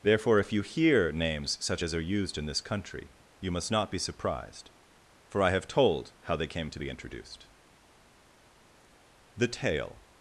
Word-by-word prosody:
Therefore 110 0 +6
if 100 - -1
you 105 -2 +2
hear 150 +11 +4
names 80 -3 -1
such - - -1
as 85 -1 -2
are 85 +4 -2
used 100 -5 -2
in 75 - -5
this 75 -2 -1
country, - - -7 0.3
you 95 - -4
must 85 0 -3
not 105 -2 +2
be 95 - -3
surprised, 60 -5 -5 0.6
for 100 - 0
I 95 -2 +6
have 95 -2 0
told - - +3
how - - -2
they - - -2
came 80 -3 -6
to - - -11
be 70 -1 -6
introduced. 65 - -13 1.9
The 120 +3 +3
tale 120 +1 -3
90 Hz, 170 wpm, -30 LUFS, 80-105 Hz, 1.9 s, Therefore